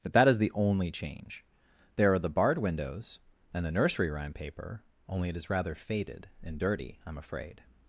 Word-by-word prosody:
But - - -7
that 130 - +10
is 130 -5 +7
the 105 - +3
only 100 -3 +2
change. - - -9 0.5
There 100 -2 +6
are 95 - +4
the 90 - -2
barred 75 - +4
windows, 75 -5 -4 0.3
and 90 0 -2
the 80 - -3
nursery 95 - +3
rhyme 75 0 -6
paper, - - -11 0.3
only 90 -2 -2
it 85 - -5
is 85 - -7
rather 90 -5 -1
faded 100 +6 -6
and 80 -3 -10
dirty 90 -8 -2
I - - -11
am - - -9
afraid." - - -10
90 Hz, 200 wpm, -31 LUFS, 80-100 Hz, 0.5 s, that